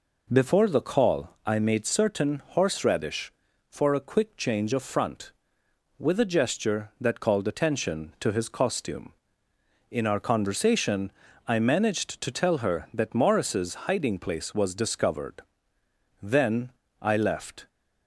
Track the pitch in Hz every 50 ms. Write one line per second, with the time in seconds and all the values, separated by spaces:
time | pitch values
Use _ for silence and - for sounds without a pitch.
0 | _ _ _ _ _ - 123 131 127 - - 190 220 214 156 120 - - - 143
1 | 127 101 80 71 73 - _ _ _ 107 110 110 107 110 110 110 - - - -
2 | 214 214 214 - 147 143 147 139 - - - 170 185 196 - - - 113 92 80
3 | 78 76 - - - - _ _ _ _ _ _ _ _ - - 147 143 143 139
4 | - - - 214 220 _ _ - - 131 113 104 104 110 127 131 - - - 151
5 | 120 85 64 _ - - _ _ _ _ _ _ _ _ _ _ _ _ _ _
6 | 127 151 180 208 247 190 170 165 127 - - - - 113 104 107 107 - _ _
7 | 120 117 113 - - 113 104 101 98 107 - - 165 160 143 123 - 92 80 78
8 | 80 80 _ _ - 117 98 117 113 - - - 131 117 - - - - 73 67
9 | - - _ _ _ _ _ _ _ _ _ _ _ _ _ _ _ _ - 120
10 | 113 107 104 101 - - 117 110 101 98 98 - - 220 240 - - - 104 98
11 | 98 95 _ _ - - - _ _ - 117 110 113 120 143 185 220 220 175 -
12 | - - - _ - 131 123 - - 180 170 135 113 98 87 80 - - - 110
13 | 110 - - 117 135 185 220 196 139 - - 101 90 85 - - - - 190 202
14 | 151 123 98 90 - 95 85 80 - - - 104 101 92 90 101 113 - - -
15 | - 92 78 76 71 62 _ - - _ _ _ _ _ _ _ _ _ _ _
16 | _ _ _ _ - 101 120 143 135 110 110 120 123 123 _ _ _ _ _ _
17 | - 107 107 107 107 101 80 - - - - - - _ _ _ _ _ _ _
18 | _